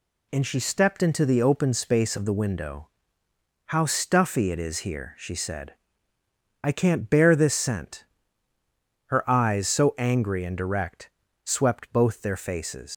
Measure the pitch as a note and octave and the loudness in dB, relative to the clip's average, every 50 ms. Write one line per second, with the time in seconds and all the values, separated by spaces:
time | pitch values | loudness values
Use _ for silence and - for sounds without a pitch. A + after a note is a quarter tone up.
0 | _ _ _ _ _ _ - C#3 C3+ - - C3+ - - - - G3 G3 - - | _ _ _ _ _ _ -4 -2 -2 -2 -2 -4 -4 -4 0 2 2 2 2 2
1 | F#3 E3 D3+ - D#3 C3 C3 A#2+ A#2 C3+ C#3+ - D3 C3+ A#2+ - - _ B2 A#2 | 0 0 2 2 2 2 4 4 4 4 2 2 2 0 0 -2 0 _ 2 2
2 | A2+ G#2+ - G#2+ G2+ G#2+ G2+ G2+ G#2+ G2+ F#2+ E2 D#2 D2 C#2 D2 D2+ _ _ _ | 2 0 -2 -4 -4 -2 -2 0 -2 -2 -2 -4 -6 -8 -10 -12 -14 _ _ _
3 | _ _ _ _ _ _ _ _ _ _ _ _ _ - D#3+ D#3+ D#3+ C#3 - - | _ _ _ _ _ _ _ _ _ _ _ _ _ -4 -2 -2 0 0 -2 -4
4 | - _ - F#3 F#3 - - C3+ G#2 F#2 E2+ E2 E2 E2 D#2+ - - G#2 D#2 C#2+ | -2 _ 4 4 4 4 0 -2 0 0 -2 -4 -6 -6 -6 -6 -6 -6 -8 -8
5 | C2 C2 - - - - F2 - - - E2 D2 C#2 C2 - _ _ _ _ _ | -10 -12 -16 -18 -12 -10 -8 -8 -6 -8 -8 -10 -12 -16 -18 _ _ _ _ _
6 | _ _ _ _ _ _ _ _ _ _ _ _ - D3 C#3+ - - F3+ E3 A2+ | _ _ _ _ _ _ _ _ _ _ _ _ -6 -4 -2 0 0 0 0 0
7 | A2+ - D3 D3+ D#3+ E3+ E3 D3 D#3 C#3+ - - - C#3+ A#2 F2 C#2+ _ - - | 0 2 4 6 6 6 6 6 4 2 2 -2 -2 -4 -4 -6 -8 _ -16 -20
8 | _ _ _ _ _ _ _ _ _ _ _ _ _ _ _ _ _ _ _ _ | _ _ _ _ _ _ _ _ _ _ _ _ _ _ _ _ _ _ _ _
9 | _ _ C3 C3 - - B2+ B2 A#2+ A2 G#2 G2+ F#2+ - - - D3 C#3+ - - | _ _ -2 -2 0 2 2 2 2 2 0 0 -2 -2 0 2 2 2 2 0
10 | B2 B2 B2 B2 A2+ G2+ G2 F#2 F2+ F2 F#2 F2+ F#2 F#2 G2 G2+ F2+ E2 _ _ | -2 0 0 0 0 0 -2 -4 -4 -6 -4 -4 -4 -2 -2 -2 -2 -4 _ _
11 | - _ _ _ _ _ _ _ _ - - - C#3 B2 A2+ - - _ - A#2+ | -20 _ _ _ _ _ _ _ _ -6 -2 2 2 2 2 0 -10 _ 2 4
12 | A#2+ A#2 - - - G#2 F#2+ - - - F#2 E2 D2+ - - C2 B1 C2 - | 4 4 2 -2 -6 -6 -6 -4 -6 -6 -6 -6 -6 -8 -12 -12 -14 -14 -16